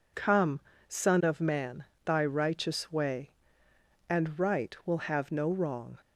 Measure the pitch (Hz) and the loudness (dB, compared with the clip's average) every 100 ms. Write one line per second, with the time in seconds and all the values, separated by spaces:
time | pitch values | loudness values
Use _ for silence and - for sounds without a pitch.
0 | _ - - 202 170 139 _ _ _ - | _ -4 2 4 4 0 _ _ _ 0
1 | 196 180 170 156 160 147 127 123 - _ | 4 4 4 2 0 0 -4 -10 -16 _
2 | - 160 151 147 151 160 - 156 - 156 | 0 2 2 0 0 -2 -4 -6 -4 -2
3 | 143 127 143 _ _ _ _ _ _ _ | -2 -4 -8 _ _ _ _ _ _ _
4 | - 175 160 151 185 180 113 - - 165 | -2 0 0 0 0 0 -2 -8 -4 -4
5 | - 147 139 147 151 190 160 123 120 123 | 0 -2 -2 -2 -2 0 -2 -4 -10 -16
6 | _ | _